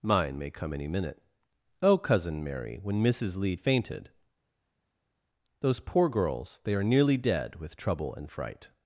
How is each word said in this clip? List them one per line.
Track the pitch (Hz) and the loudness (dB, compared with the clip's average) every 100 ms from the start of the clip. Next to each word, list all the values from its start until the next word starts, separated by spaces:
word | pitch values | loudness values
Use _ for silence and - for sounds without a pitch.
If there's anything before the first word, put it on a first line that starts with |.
Mine | 107 101 73 69 | 4 2 2 -4
may | 71 | -8
come | - 80 | -6 -6
any | 73 73 | -6 -4
minute. | 95 80 71 _ _ _ _ _ _ | -4 -4 -8 _ _ _ _ _ _
Oh, | 196 196 | 4 4
Cousin | - 110 85 78 | 4 2 2 -4
Mary, | 73 67 57 57 | -6 -6 -8 -8
when | 101 104 | -2 2
Missus | 117 120 104 92 | 4 2 -2 -2
Lee | 98 | -2
fainted! | 90 135 131 - - - _ _ _ _ _ _ _ _ _ _ _ _ _ _ _ | 0 0 0 0 -10 -12 _ _ _ _ _ _ _ _ _ _ _ _ _ _ _
Those | 135 127 | 0 0
poor | - 180 175 | 0 2 4
girls; | 110 85 62 - - | 2 0 -2 -10 -10
they | - | -2
are | 101 | 0
nearly | 104 131 143 135 | 4 4 4 2
dead | 127 87 60 82 | 0 -2 -4 -10
with | 80 | -12
trouble | - - 78 71 | -6 -4 -2 -4
and | - 71 | -8 -12
fright." | - 60 - - _ | -8 -10 -10 -20 _